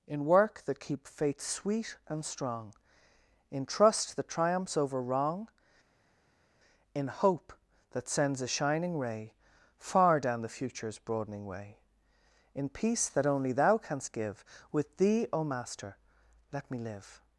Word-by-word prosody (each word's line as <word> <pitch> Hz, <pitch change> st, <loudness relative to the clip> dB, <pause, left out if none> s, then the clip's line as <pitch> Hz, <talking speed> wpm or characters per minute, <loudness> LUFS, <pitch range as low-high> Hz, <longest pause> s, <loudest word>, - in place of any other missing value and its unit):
In 145 Hz, -1 st, -4 dB
work 195 Hz, +5 st, +6 dB
that 140 Hz, 0 st, -3 dB
keep 145 Hz, -, -7 dB
faith 145 Hz, -3 st, -2 dB
sweet 220 Hz, +3 st, -3 dB
and 155 Hz, 0 st, -6 dB
strong, 115 Hz, -9 st, -5 dB, 0.8 s
In 135 Hz, -1 st, -5 dB
trust 210 Hz, +9 st, +5 dB
that 140 Hz, -, -4 dB
triumphs 180 Hz, +3 st, 0 dB
over 135 Hz, -4 st, +1 dB
wrong, 145 Hz, -, -1 dB, 1.4 s
In 140 Hz, -2 st, -2 dB
hope 180 Hz, +5 st, +1 dB, 0.4 s
that 125 Hz, 0 st, -6 dB
sends 140 Hz, -4 st, +1 dB
a 125 Hz, -, -3 dB
shining 155 Hz, +5 st, +1 dB
ray 110 Hz, -4 st, -6 dB, 0.4 s
Far 175 Hz, -5 st, +6 dB
down 120 Hz, -4 st, -1 dB
the 115 Hz, -, -5 dB
future's 115 Hz, -3 st, -7 dB
broadening 105 Hz, -2 st, -5 dB
way? 100 Hz, +3 st, -12 dB, 0.8 s
In 140 Hz, +1 st, -4 dB
peace 230 Hz, -, +1 dB
that 140 Hz, 0 st, +1 dB
only 135 Hz, -2 st, +2 dB
thou 170 Hz, -, +6 dB
canst 150 Hz, -, -6 dB
give, 105 Hz, -4 st, -6 dB, 0.3 s
With 150 Hz, -1 st, -2 dB
thee, 215 Hz, +4 st, +4 dB
O 160 Hz, -, +1 dB
Master, 120 Hz, -7 st, -6 dB, 0.5 s
let 140 Hz, 0 st, -8 dB
me 130 Hz, -, -5 dB
live! 110 Hz, -4 st, -11 dB
140 Hz, 140 wpm, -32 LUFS, 120-165 Hz, 1.4 s, work